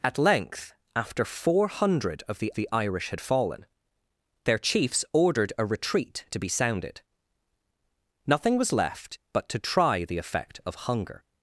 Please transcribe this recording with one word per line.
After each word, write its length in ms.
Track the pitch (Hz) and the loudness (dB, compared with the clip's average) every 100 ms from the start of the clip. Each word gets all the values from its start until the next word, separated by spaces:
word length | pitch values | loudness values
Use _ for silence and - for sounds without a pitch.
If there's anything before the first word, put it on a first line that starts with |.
At 140 | 127 - | -2 2
length, 560 | 160 156 82 - - _ _ | 4 4 0 -12 -14 _ _
after 300 | 117 113 - | -6 -4 -4
four 420 | 110 - 165 180 202 | -4 0 2 2 2
hundred 560 | - 202 165 101 76 - | 2 2 2 0 -6 -8
of 120 | 107 | -4
the 120 | 113 | -4
the 120 | - 104 | -4 -2
Irish 380 | 113 104 92 - | 0 0 -2 -4
had 100 | - | -8
fallen, 460 | - 131 101 65 - _ _ _ _ _ _ _ | 0 0 0 -4 -16 _ _ _ _ _ _ _
their 140 | - 113 | 0 0
chiefs 460 | - 220 127 - - | 2 0 2 0 0
ordered 400 | 151 180 127 101 - | 4 4 4 0 0
a 60 | |
retreat 600 | 107 107 - 196 - - - | -2 -2 0 -2 -2 -12 -8
to 100 | - | -6
be 80 | 90 | -4
sounded, 540 | - 120 101 85 - _ _ _ _ _ _ _ _ _ _ _ _ - | 0 0 -2 -6 -12 _ _ _ _ _ _ _ _ _ _ _ _ 0
Nothing 320 | 147 233 247 | 2 4 2
was 140 | 254 | 2
left 460 | 117 80 - - - _ | 2 0 -4 -16 -18 _
but 160 | 107 - | -4 -2
to 80 | 110 | -6
try 460 | - - 165 95 | 0 2 4 2
the 140 | 87 87 | 0 -4
effect 420 | - 85 - - - | -2 -6 -6 -10 -10
of 100 | - | -6
hunger. 480 | - 120 92 - _ _ | -4 -2 -4 -10 _ _